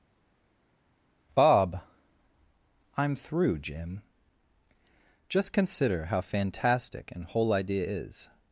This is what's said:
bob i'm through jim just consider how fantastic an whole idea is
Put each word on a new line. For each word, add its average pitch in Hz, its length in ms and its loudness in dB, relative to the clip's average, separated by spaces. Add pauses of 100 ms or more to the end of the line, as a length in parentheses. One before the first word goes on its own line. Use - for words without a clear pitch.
(1300)
bob 101 460 4 (1160)
i'm 143 200 0
through 147 440 0
jim 82 420 -10 (1300)
just - 240 0
consider 117 540 0
how 92 140 0
fantastic - 920 -2
an 87 100 -10
whole 113 300 0
idea 98 340 0
is 87 460 -6 (220)